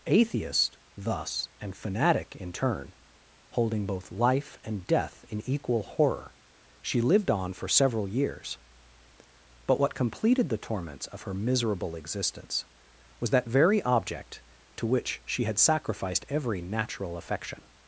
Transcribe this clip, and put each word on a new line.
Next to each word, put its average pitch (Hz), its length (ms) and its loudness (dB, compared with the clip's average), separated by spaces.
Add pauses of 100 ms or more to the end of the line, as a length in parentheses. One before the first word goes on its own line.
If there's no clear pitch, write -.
Atheist, 135 680 2 (200)
thus, 95 520 -4 (120)
and 101 140 -8
fanatic 113 600 0
in 90 160 -8
turn, 87 440 -2 (560)
holding 110 340 0
both 95 260 -6
life 123 520 2
and 104 240 -6
death - 420 0
in 107 180 -6
equal 123 360 0
horror, 92 500 0 (480)
she - 200 0
lived 170 280 4
on 95 240 0
for - 140 -8
several 117 400 4
years. 110 500 -4 (1080)
But 135 120 4
what 139 180 0
completed 214 520 2
the 117 100 -2
torments 85 500 -6
of - 160 -12
her 101 100 -6
miserable 101 640 0
existence, - 680 -6 (560)
was 120 120 0
that 131 160 2
very 160 340 4
object 107 600 0 (360)
to 113 100 -2
which - 380 0
she - 180 -4
had 104 160 -2
sacrificed 104 680 2
every 131 320 -2
natural 95 560 -4
affection. - 440 -6 (260)